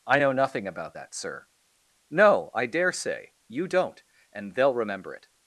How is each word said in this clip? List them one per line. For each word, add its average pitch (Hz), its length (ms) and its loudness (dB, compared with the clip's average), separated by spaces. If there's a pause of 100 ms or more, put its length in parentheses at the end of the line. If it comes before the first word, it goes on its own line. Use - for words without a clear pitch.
"I 131 140 4
know 139 160 4
nothing 131 340 0
about 82 320 -10
that, 73 220 -16
sir." - 320 -12 (600)
"No; 151 440 4
I 123 140 0
dare 165 260 0
say - 400 -8 (140)
you 147 200 -6
don't; 180 360 -2 (280)
and 101 240 -12
they'll 127 200 2
remember 98 400 -4
it. - 140 -20 (180)